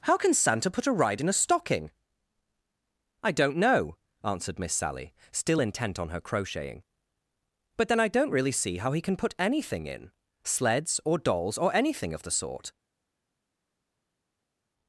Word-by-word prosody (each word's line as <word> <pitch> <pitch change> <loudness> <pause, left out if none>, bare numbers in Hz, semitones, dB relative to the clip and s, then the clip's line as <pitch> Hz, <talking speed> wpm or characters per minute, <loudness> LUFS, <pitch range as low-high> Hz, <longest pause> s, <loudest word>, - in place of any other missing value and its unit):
"How 345 +4 +4
can 385 -3 +3
Santa 115 - +4
put 245 +8 -4
a - - +4
ride 230 - +1
in 165 - +1
a - - +2
stocking?" 345 - +2 1.3
"I 220 - +2
don't 145 -3 +2
know," 240 +8 +3 0.3
answered - - -4
Miss - - -4
Sally, - - -3 0.2
still 160 -3 +1
intent 105 -5 -3
on 85 - -5
her 85 +1 -8
crocheting. 100 -5 -6 0.9
"But 230 0 0
then 230 -1 +4
I 225 - +5
don't 260 +7 +1
really 135 +1 +2
see 95 -6 0
how 130 +7 -2
he 165 - -1
can 190 0 -2
put 230 - -3
anything 190 - -1
in; 70 - -12 0.3
sleds 150 +4 +1
or 165 +3 +1
dolls 85 - -1
or 185 +3 +1
anything 290 +6 0
of - - -9
the - - -10
sort. - - -2
170 Hz, 160 wpm, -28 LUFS, -, 1.3 s, I